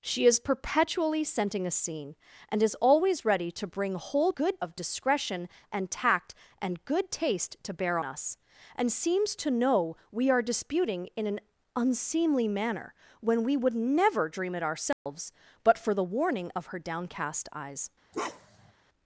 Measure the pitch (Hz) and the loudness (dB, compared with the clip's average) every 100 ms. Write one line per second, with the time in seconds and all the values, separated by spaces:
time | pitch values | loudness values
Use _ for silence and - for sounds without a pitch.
0 | - 247 247 226 - 262 - 302 330 - | -6 4 6 6 0 -2 2 2 2 2
1 | 320 311 302 - 208 202 180 - 185 160 | 0 0 -2 -2 -2 -2 -2 -4 -4 -8
2 | 143 151 - - - 214 214 - 247 302 | -10 -16 -20 -20 -4 2 2 4 6 6
3 | 381 349 220 190 175 - 196 - 196 185 | 6 2 2 0 -2 -6 -8 -4 -4 -4
4 | - 285 339 370 320 381 175 - 170 - | -2 2 2 2 -2 -2 -8 -6 -8 -4
5 | 262 285 - 185 180 - _ 202 185 - | 0 0 0 -6 -8 -14 _ -6 -6 -2
6 | 247 180 - - - _ 185 180 - 320 | 2 2 -2 -20 -20 _ -6 -6 -2 -2
7 | 381 - 320 185 - - - 175 180 175 | -2 -2 -2 -2 -4 -10 -12 -4 -2 0
8 | 143 135 - - _ - - - 240 - | -2 -8 -10 -12 _ -20 -14 -4 -2 -2
9 | 330 370 415 - 302 240 254 233 165 165 | 0 2 0 -2 -2 2 4 2 0 -6
10 | _ 214 262 254 233 233 - 320 330 185 | _ 0 2 2 2 -4 -2 0 0 -2
11 | 180 - 214 208 _ _ _ 254 247 240 | -6 -4 -4 -4 _ _ _ 0 0 0
12 | - 320 330 277 220 202 226 185 - _ | -2 0 2 2 2 0 -2 -4 -8 _
13 | - _ 220 226 226 285 247 233 233 294 | -20 _ 0 2 2 2 2 2 0 4
14 | 415 269 165 190 185 175 160 160 - - | 4 2 -2 -2 -4 -2 -2 -2 -4 -4
15 | 143 156 - _ - _ 220 226 - 196 | -6 -10 -16 _ -20 _ 4 4 2 0
16 | 180 214 359 226 175 180 - 180 165 165 | 0 0 0 0 -4 -8 -8 -10 -6 -6
17 | 175 - 151 165 - 151 143 143 - _ | -6 -6 -6 -6 -8 -10 -10 -10 -12 _
18 | _ - - - - - - _ _ _ | _ -8 -8 -10 -20 -20 -20 _ _ _